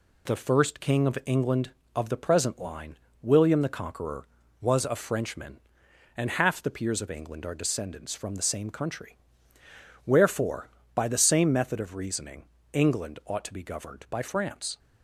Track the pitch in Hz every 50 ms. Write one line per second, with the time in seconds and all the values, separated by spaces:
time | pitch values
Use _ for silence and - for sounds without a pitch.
0 | _ _ _ _ _ - 113 - - - 127 139 147 - - - - - 135 139
1 | 139 135 120 135 - - 127 135 127 123 127 127 127 - _ _ _ _ _ 120
2 | 117 110 127 - - - 165 175 131 120 - - 90 85 80 78 78 78 80 _
3 | _ _ _ _ - 113 139 156 160 160 160 151 143 131 - - 95 82 - -
4 | 87 78 71 67 - _ _ _ _ _ _ _ - 117 131 131 127 - 120 -
5 | - - 113 110 113 - - 82 73 71 69 - _ _ _ _ _ _ _ _
6 | _ _ _ - 120 120 - - 170 185 - - - 143 - - 113 113 113 101
7 | 107 - 82 76 78 76 78 78 80 85 87 82 85 - - - 104 95 87 -
8 | - - - - - 104 98 92 - - - 101 104 107 - - 143 160 - -
9 | - - - _ _ _ _ _ _ _ _ _ - - - - - - - -
10 | _ 120 127 156 196 185 - - 123 87 71 - - - _ _ _ _ _ 120
11 | 113 117 123 120 - - 156 160 170 160 131 127 127 - 123 117 107 87 92 95
12 | 95 92 - - 73 71 67 69 - _ _ _ _ _ - 143 147 151 127 104
13 | 82 76 73 - _ - 101 104 - - 98 95 87 - 87 78 - 76 69 67
14 | - _ - 117 127 - - 196 202 156 - _ - - - _ _ _ _ _